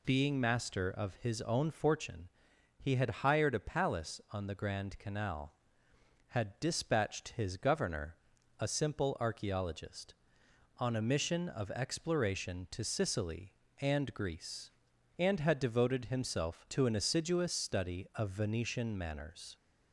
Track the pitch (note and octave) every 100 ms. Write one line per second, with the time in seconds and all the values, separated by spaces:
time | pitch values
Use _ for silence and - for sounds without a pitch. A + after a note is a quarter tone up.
0 | - C3 C#3+ C#3 A#2 A#2+ - G2+ F#2 -
1 | G2+ - B2 A2 A2 A#2 D#3 - D3 D3+
2 | - E2+ E2+ _ _ _ _ _ C#3+ B2+
3 | B2 - C3+ D3+ D3+ A2+ - E3 F3+ F#2
4 | D#2 - - G#2 G2+ G2+ G#2 G2 G2 -
5 | G#2 G2+ G#2 D2+ D2 _ _ _ _ _
6 | _ _ _ B2 G#2 - D#3+ - - A2+
7 | G#2 - - - G2 F#2 C3 D#3 G#2 D#2
8 | D#2 - _ _ _ - A2 - D3+ -
9 | C#3 - A#2 G#2 G#2 F#2+ F2+ D#2 - -
10 | - - _ _ _ _ _ - B2 A2+
11 | A2 D3 - E3+ F3 - G2+ A#2 C3 -
12 | D#3+ D#3+ G#2 F#2+ - F2+ F2+ - A2 -
13 | F#3+ - F2 E2 F#2+ _ _ _ C#3 C#3+
14 | C3 - G2 D#2+ - - - _ _ _
15 | _ - F3+ G3 D3+ C#3+ C3 A#2 B2 C3
16 | A#2+ C3 A#2+ G2+ E2 - - - B2+ G#2+
17 | - E3 D#3+ F3 F3 - - G2 F2+ F2+
18 | F#2 - G#2 F#2+ G#2+ A2+ A#2 - A#2 G2+
19 | E2 D2 D2+ - - - _ _ _